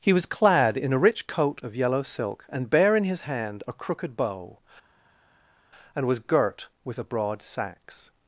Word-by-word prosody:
He 195 - +6
was 180 -1 +3
clad 180 - +4
in 135 0 -1
a - - +4
rich 215 - +4
coat 145 -4 -1
of 120 -3 -10
yellow 130 +1 +1
silk, 130 -6 -4
and 130 -4 -6
bare 205 +3 +6
in 215 - +3
his 185 -2 -2
hand 110 -7 -6
a - - -7
crooked 120 - -7
bow, 95 -4 -4 1.4
and 140 - -1
was 125 -1 +1
girt 110 - 0 0.2
with 125 0 -8
a - - -5
broad 105 -3 -4
sax. - - -8
130 Hz, 180 wpm, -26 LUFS, 110-160 Hz, 1.4 s, He